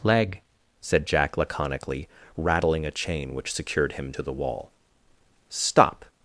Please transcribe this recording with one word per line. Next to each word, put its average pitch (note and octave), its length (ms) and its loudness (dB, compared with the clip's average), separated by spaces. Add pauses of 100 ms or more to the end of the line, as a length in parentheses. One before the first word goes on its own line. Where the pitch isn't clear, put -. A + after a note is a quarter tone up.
"Leg," G#2+ 380 2 (380)
said D#2 260 0
Jack D2 320 0
laconically, C#2+ 720 -4 (280)
rattling D#2+ 500 2
a C#2+ 40 -4
chain C#2 440 -6
which - 180 -8
secured D2 400 -2
him C2+ 200 -8
to C#2 120 -8
the C#2 120 -6
wall. C2+ 400 -6 (760)
"Stop!" - 560 4 (200)